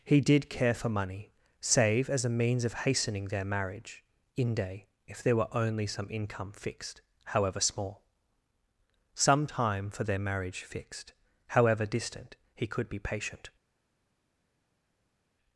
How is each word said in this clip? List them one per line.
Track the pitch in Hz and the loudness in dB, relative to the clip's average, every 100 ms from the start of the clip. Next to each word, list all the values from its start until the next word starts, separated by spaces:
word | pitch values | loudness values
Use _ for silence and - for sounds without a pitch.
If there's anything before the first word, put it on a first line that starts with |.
He | - 147 | 6 4
did | 139 147 - | 6 4 4
care | - 123 | 0 0
for | 117 117 | 2 0
money, | 104 95 95 - _ _ _ | -2 -2 -8 -14 _ _ _
save | - - 110 110 135 | 2 6 6 4 2
as | 139 | 0
a | 120 | 0
means | 117 120 123 | 2 2 2
of | 117 | 0
hastening | - 135 131 - 101 | 0 0 2 0 -4
their | 98 101 | -4 -4
marriage; | 98 101 95 101 - - _ _ _ | -2 -2 -2 -6 -14 -20 _ _ _
inde, | - 120 110 92 98 - _ - | -2 0 0 -2 -6 -14 _ -18
if | 101 | -2
there | 127 113 | 2 2
were | - | 2
only | 120 113 110 104 | 0 0 0 -4
some | - 101 | -4 -6
income | 110 104 - 98 | -6 -6 -8 -10
fixed, | - - - - - _ _ | -8 -10 -8 -14 -16 _ _
however | - 110 98 98 | -2 0 0 0
small | - - 98 98 _ _ _ _ _ _ _ _ _ _ _ - | -2 -2 -8 -8 _ _ _ _ _ _ _ _ _ _ _ 0
some | - 143 151 | 4 4 2
time | - 117 98 101 | 0 0 0 -4
for | - | -4
their | 107 98 | -2 0
marriage | 101 98 92 - | 0 -2 -4 -8
fixed, | - - - - - _ _ _ _ | -10 -12 -12 -16 -18 _ _ _ _
however | 127 117 107 107 | 4 4 4 0
distant | 120 - - - - _ | -2 -4 -12 -16 -20 _
he | - 107 | -8 -6
could | - 110 | -4 -6
be | 101 | -8
patient. | - 107 - - - _ _ _ _ _ _ _ _ _ _ _ _ _ _ _ _ _ _ _ _ | -6 -6 -8 -12 -20 _ _ _ _ _ _ _ _ _ _ _ _ _ _ _ _ _ _ _ _